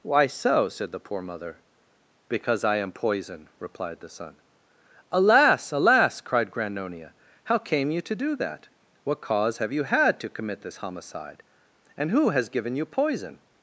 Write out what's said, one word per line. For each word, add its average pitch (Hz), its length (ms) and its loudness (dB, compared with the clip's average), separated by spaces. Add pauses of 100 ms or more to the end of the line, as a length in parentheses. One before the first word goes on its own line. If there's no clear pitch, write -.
"Why 147 240 4
so?" 131 400 2
said 92 240 -6
the 90 80 -8
poor 98 220 -6
mother. 85 380 -10 (680)
"Because 117 360 -2
I 104 140 2
am 98 140 -2
poison," 92 600 -4 (100)
replied 87 400 -8
the 82 100 -16
son. - 280 -14 (760)
"Alas! 208 600 6
alas!" 175 500 4
cried 117 300 0
Grannonia, 95 640 -6 (320)
"how 233 120 0
came 147 340 0
you 165 100 -2
to 220 140 -6
do 285 220 -4
that? 78 320 -8 (340)
What 147 180 -4
cause 110 360 0
have 110 160 -2
you 147 100 -2
had 247 360 2
to 110 100 -8
commit 107 320 -6
this 90 160 -12
homicide? 82 680 -10 (540)
And 156 140 -2
who 269 180 2
has 131 180 2
given 120 280 -2
you 151 100 -2
poison?" 156 540 -2 (240)